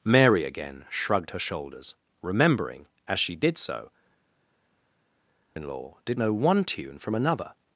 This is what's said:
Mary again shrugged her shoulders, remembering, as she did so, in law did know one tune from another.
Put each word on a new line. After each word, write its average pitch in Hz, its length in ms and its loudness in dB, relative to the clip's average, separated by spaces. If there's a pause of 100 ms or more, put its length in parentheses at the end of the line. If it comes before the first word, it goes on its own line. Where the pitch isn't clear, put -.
Mary 117 400 8
again 69 460 -8
shrugged 95 420 -2
her 90 80 -8
shoulders, 69 540 -8 (280)
remembering, 90 680 0 (200)
as 95 120 -2
she - 160 -4
did 156 220 0
so, - 340 -8 (1600)
in 78 140 -10
law 67 280 -12 (100)
did 120 120 -2
know 113 160 0
one 175 320 2
tune 69 340 -8
from 110 160 -4
another. 120 380 -2 (240)